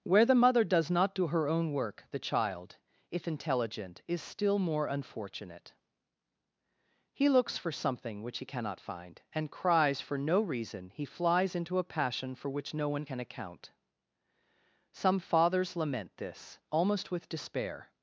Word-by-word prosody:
Where 205 Hz, +3 st, +7 dB
the 260 Hz, +2 st, +6 dB
mother 245 Hz, -1 st, +7 dB
does 170 Hz, -7 st, +3 dB
not 180 Hz, +3 st, +3 dB
do 185 Hz, -3 st, +1 dB
her 160 Hz, -1 st, +1 dB
own 165 Hz, 0 st, +1 dB
work, 120 Hz, -8 st, -3 dB
the -, -, -4 dB
child, 90 Hz, +1 st, -2 dB, 0.3 s
if 175 Hz, 0 st, -5 dB
intelligent, 120 Hz, -, -2 dB
is 175 Hz, 0 st, -1 dB
still 200 Hz, +6 st, 0 dB
more 155 Hz, -6 st, 0 dB
unfortunate. 105 Hz, -9 st, -7 dB, 1.4 s
He 285 Hz, +1 st, +4 dB
looks 255 Hz, -3 st, +4 dB
for 170 Hz, -, -3 dB
something 120 Hz, -8 st, -3 dB
which 120 Hz, +1 st, -5 dB
he 130 Hz, -, -8 dB
cannot 125 Hz, -5 st, -5 dB
find, 90 Hz, 0 st, -11 dB
and 155 Hz, -1 st, -3 dB
cries 155 Hz, -6 st, +3 dB
for 145 Hz, -, -4 dB
no 160 Hz, +9 st, +3 dB
reason, 115 Hz, -, -5 dB
he 145 Hz, +10 st, -6 dB
flies 175 Hz, +6 st, +2 dB
into 175 Hz, +1 st, -2 dB
a 185 Hz, -, +3 dB
passion 130 Hz, -6 st, -2 dB
for 140 Hz, +2 st, -6 dB
which 140 Hz, +2 st, -5 dB
no 150 Hz, -1 st, -1 dB
one 145 Hz, +1 st, -2 dB
can 135 Hz, -4 st, -7 dB
account; 110 Hz, -7 st, -9 dB, 1.2 s
some 190 Hz, 0 st, +2 dB
fathers 180 Hz, +1 st, +3 dB
lament 140 Hz, -, -3 dB
this, -, -, -10 dB
almost 185 Hz, +5 st, +1 dB
with 175 Hz, -1 st, -4 dB
despair. 160 Hz, -4 st, -6 dB
155 Hz, 160 wpm, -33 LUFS, 125-180 Hz, 1.4 s, Where